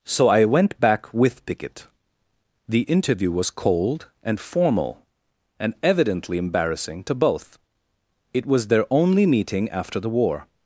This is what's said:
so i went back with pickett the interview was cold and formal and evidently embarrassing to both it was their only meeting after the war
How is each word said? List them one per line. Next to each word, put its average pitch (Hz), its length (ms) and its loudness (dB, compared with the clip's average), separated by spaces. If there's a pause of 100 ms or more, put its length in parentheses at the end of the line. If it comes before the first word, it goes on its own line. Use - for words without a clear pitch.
so - 240 2
i 107 180 6
went 160 340 2
back 107 340 0
with 120 320 0
pickett - 420 -12 (800)
the 113 140 0
interview 120 500 0
was 90 200 -2
cold 104 560 -2 (160)
and 110 160 -4
formal 110 640 -2 (560)
and 110 240 -4
evidently 113 540 0
embarrassing 85 680 -4
to 139 120 -4
both 127 440 -2 (760)
it 127 120 -2
was 131 220 0
their 110 220 4
only 185 360 2
meeting 110 440 0
after 92 300 -6
the 104 100 -4
war 107 380 -2 (180)